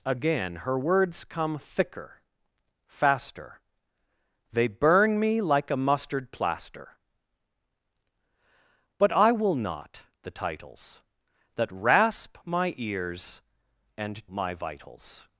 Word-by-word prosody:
Again 130 - -1
her 130 +8 -2
words 180 +4 +1
come 155 -2 -4
thicker, - - -5 0.7
faster, 140 -3 -1 0.9
They 115 +1 +2
burn 185 - +5
me 220 +1 +2
like 145 -6 +2
a - - 0
mustard 140 -1 -1
plaster. - - -6 2.0
But 205 +1 +5
I 215 +3 +7
will 215 -6 +1
not 90 - -7 0.2
the - - -10
titles - - -10 0.5
That - - -2
rasp 120 - +3
my 175 0 -1
ears 90 -6 -6 0.6
and 105 0 -8
my 95 -2 -4
vitals. 85 - -12
140 Hz, 100 wpm, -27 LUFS, -, 2.0 s, I